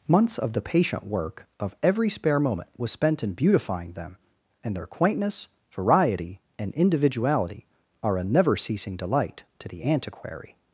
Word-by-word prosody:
Months 220 +8 +4
of 110 - -2
the - - -1
patient 175 - +1
work 100 -6 -5
of 100 -1 -5
every 215 +4 +4
spare 155 -7 +1
moment 120 -12 -1
was 120 -3 -3
spent 155 +3 +1
in 100 -4 -3
beautifying 95 - +1
them, 85 +2 -12 0.5
and 105 -5 -4
their 85 - -7
quaintness, 200 - 0 0.2
variety, 95 -2 +2 0.2
and 100 -2 -6
individuality 145 - +1 0.3
are 100 -4 0
a 90 - -3
never 165 - +4
ceasing 100 -3 -3
delight - - -2 0.2
to - - -11
the - - -13
antiquary. - - -4
115 Hz, 155 wpm, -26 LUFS, -, 0.5 s, Months